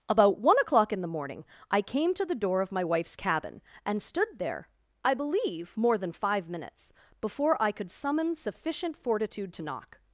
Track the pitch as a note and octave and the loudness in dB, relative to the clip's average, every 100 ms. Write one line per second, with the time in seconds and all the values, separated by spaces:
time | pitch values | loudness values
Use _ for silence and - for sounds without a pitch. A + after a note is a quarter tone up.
0 | - G#3 G3+ G3 A#3+ A#4+ B4 B3+ G#3 G3 | 4 6 6 6 6 6 6 4 4 0
1 | E3+ E3 C#3 G2+ - - - G3+ G3+ C4+ | -4 -4 -6 -8 -14 -20 0 0 2 0
2 | E4 F#4 F4 C4+ G3 F#3 F#3+ F#3 F3 E3 | 0 0 -2 0 2 0 0 -2 0 0
3 | E3+ - G3 D#3+ D#2+ - _ - - G#3 | -2 -4 0 0 -2 -14 _ -10 -4 -4
4 | - E4 A4 B3+ E3 D#2+ - _ _ _ | -2 -2 -2 -2 -4 -4 -10 _ _ _
5 | B3+ C4 D4 F#4 G4+ E3 F3 - A#3 G#3+ | -2 0 0 -2 -2 -6 -8 0 2 2
6 | F3+ - G3+ G#3 E3 F3 A#2+ - - _ | -2 -4 -2 -2 -2 -10 -10 -12 -14 _
7 | - _ G#3+ - D4 - G#3+ - F#3 - | -20 _ -8 -2 0 2 0 -2 -10 -6
8 | C#4+ D4+ E4 E4 G#3+ - D#4 D#4 E4+ D4+ | -2 0 -2 -4 -6 -6 -8 -4 -6 -6
9 | B3+ G#3 G#3+ - G3 - D3+ C3 - - | -2 -2 -2 -4 -8 -8 -8 -8 -12 -20
10 | _ | _